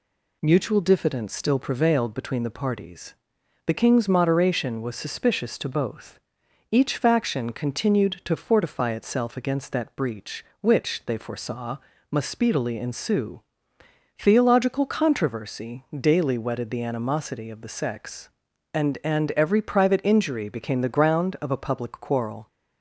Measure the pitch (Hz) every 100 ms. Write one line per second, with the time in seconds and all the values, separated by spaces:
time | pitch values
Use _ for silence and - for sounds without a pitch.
0 | _ _ _ _ 151 175 - 208 175 185
1 | 151 131 104 - 147 135 - 127 160 147
2 | 120 107 - 127 117 - 135 117 87 87
3 | - _ _ _ _ _ - 165 240 240
4 | 202 180 165 165 185 170 131 113 117 -
5 | 143 - 247 - - - 135 151 123 -
6 | - _ _ _ _ _ _ 233 269 -
7 | 240 233 - 135 117 - 147 135 214 208
8 | 196 185 - 165 - 220 170 - 120 113
9 | - 135 120 - 135 135 - 127 113 -
10 | 131 107 - - _ _ 208 220 - -
11 | - 110 - 104 - 117 120 139 _ _
12 | _ 147 - - 240 160 120 117 123 120
13 | - 196 107 - _ _ _ _ - _
14 | _ - 208 226 247 247 247 - 277 -
15 | 311 285 147 110 107 - 113 120 _ 143
16 | 147 170 147 123 117 120 110 120 117 117
17 | 120 151 - 127 113 110 113 - 139 104
18 | - - - _ _ _ _ 156 147 135
19 | 156 156 151 - 156 208 - 202 190 190
20 | 196 214 170 120 104 113 - 131 123 143
21 | 156 160 185 190 139 135 - 135 120 -
22 | - 139 110 110 110 _ _ _